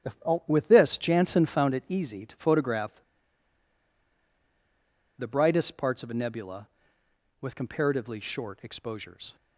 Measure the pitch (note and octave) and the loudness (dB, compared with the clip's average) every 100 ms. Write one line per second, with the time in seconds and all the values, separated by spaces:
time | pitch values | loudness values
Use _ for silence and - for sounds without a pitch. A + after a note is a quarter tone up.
0 | A#2+ - - E3+ - D3+ - A#3 D3+ - | -10 -8 -4 -4 0 0 8 8 8 0
1 | - E3+ F3+ F3 D#3 - C#3 C3 - F#3 | 2 2 4 2 2 2 0 -2 -4 -6
2 | D3 G#2 A2+ - E3 D#3 B2+ A2 G#2+ _ | -4 -10 -16 -4 0 2 0 -4 -6 _
3 | _ _ _ _ _ _ _ _ _ _ | _ _ _ _ _ _ _ _ _ _
4 | _ _ _ _ _ _ _ _ _ _ | _ _ _ _ _ _ _ _ _ _
5 | _ - A#2+ C#3 D#3 E3 - - C3+ B2 | _ -12 -4 2 4 2 -2 -4 -4 -4
6 | A#2+ A#2 A#2+ A2+ F#2+ F#2+ G#2 _ _ _ | -6 -4 -4 -6 -10 -14 -16 _ _ _
7 | _ _ _ _ C3+ - B2 - C#3+ C3+ | _ _ _ _ -10 -8 -8 0 0 0
8 | A2+ A2 - - A2+ F#2+ - - A#2+ G#2+ | -4 -10 -8 -8 -10 -12 -14 -12 -10 -12
9 | F2+ F#2 - _ _ | -14 -18 -20 _ _